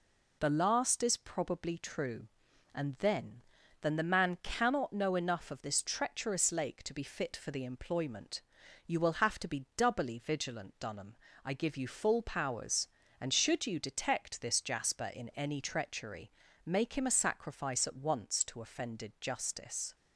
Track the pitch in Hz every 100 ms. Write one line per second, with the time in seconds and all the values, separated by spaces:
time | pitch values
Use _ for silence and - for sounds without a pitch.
0 | _ _ _ _ 151 151 185 233 254 -
1 | 240 - - - 175 - 170 170 - -
2 | 135 110 110 _ _ _ _ - 143 131
3 | 202 175 110 120 - - - _ 151 156
4 | 165 185 180 180 - - 240 285 233 202
5 | 196 180 175 170 - 143 170 - - -
6 | - - 226 185 - 165 139 - - 139
7 | 143 - 196 - - 139 127 127 - 170
8 | 156 104 - - _ - - - - 165
9 | 165 160 214 - 180 139 135 - 240 226
10 | 135 117 - 156 - 117 95 _ 120 104
11 | 95 - - - 135 139 165 135 127 -
12 | 214 233 - 175 143 120 - - - _
13 | _ _ 131 - - 339 - 165 135 -
14 | - 269 - - 120 - - 117 - -
15 | 113 - 120 - 147 147 - - - -
16 | 110 87 - _ - _ - 185 240 -
17 | 262 - - - - - 139 123 - 131
18 | 147 135 101 - - 120 110 - 120 113
19 | 107 _ - 123 - - - - - -
20 | _